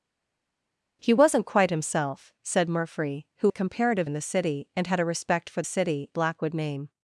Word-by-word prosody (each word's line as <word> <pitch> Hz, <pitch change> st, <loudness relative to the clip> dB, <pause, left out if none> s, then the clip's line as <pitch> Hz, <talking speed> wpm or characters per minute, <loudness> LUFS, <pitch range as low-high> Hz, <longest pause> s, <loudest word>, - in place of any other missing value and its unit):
"He 235 Hz, -, +5 dB
wasn't 280 Hz, -3 st, +6 dB
quite 195 Hz, -3 st, +4 dB
himself," 155 Hz, -4 st, -3 dB
said 180 Hz, -3 st, +1 dB
Murphree, 160 Hz, -3 st, -3 dB
who 210 Hz, -, +4 dB
a 200 Hz, -, +5 dB
comparative 195 Hz, -3 st, 0 dB
in 145 Hz, -, -7 dB
the 150 Hz, 0 st, -4 dB
city 160 Hz, -5 st, -2 dB
and 180 Hz, -1 st, 0 dB
had 185 Hz, 0 st, 0 dB
a 170 Hz, -, +2 dB
respect 170 Hz, +1 st, -1 dB
for 175 Hz, -, -4 dB
city 155 Hz, -5 st, -2 dB
Blackwood 165 Hz, -1 st, -2 dB
name. 145 Hz, -2 st, -5 dB
170 Hz, 170 wpm, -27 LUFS, 150-185 Hz, -, wasn't